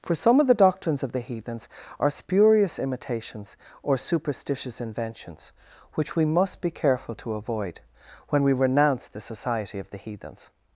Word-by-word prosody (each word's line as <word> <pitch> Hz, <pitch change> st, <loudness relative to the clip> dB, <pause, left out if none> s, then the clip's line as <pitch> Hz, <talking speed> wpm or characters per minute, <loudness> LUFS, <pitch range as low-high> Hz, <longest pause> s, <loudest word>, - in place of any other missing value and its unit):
For 170 Hz, -, -1 dB
some 235 Hz, -, +5 dB
of 300 Hz, -, +4 dB
the 250 Hz, -2 st, +5 dB
doctrines 175 Hz, -7 st, +3 dB
of 130 Hz, -, -4 dB
the 130 Hz, -, -3 dB
heathens 115 Hz, -1 st, -8 dB, 0.3 s
are 145 Hz, -, +3 dB
spurious 205 Hz, +4 st, +4 dB
imitations 115 Hz, -5 st, -5 dB, 0.3 s
or 140 Hz, -2 st, +1 dB
superstitious 140 Hz, -4 st, -1 dB
inventions, 115 Hz, -7 st, -8 dB, 0.4 s
which 155 Hz, -, -2 dB
we 160 Hz, -2 st, +3 dB
must 175 Hz, +5 st, +1 dB
be 175 Hz, -, -2 dB
careful 130 Hz, -7 st, -1 dB
to 110 Hz, -, -6 dB
avoid 105 Hz, -4 st, -6 dB, 0.5 s
when 145 Hz, -1 st, +2 dB
we 140 Hz, 0 st, +4 dB
renounce 135 Hz, 0 st, +2 dB
the 105 Hz, -, -12 dB
society 110 Hz, -1 st, -2 dB
of 95 Hz, -, -10 dB
the 100 Hz, -, -11 dB
heathens." 105 Hz, -2 st, -11 dB
130 Hz, 160 wpm, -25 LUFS, 115-160 Hz, 0.5 s, some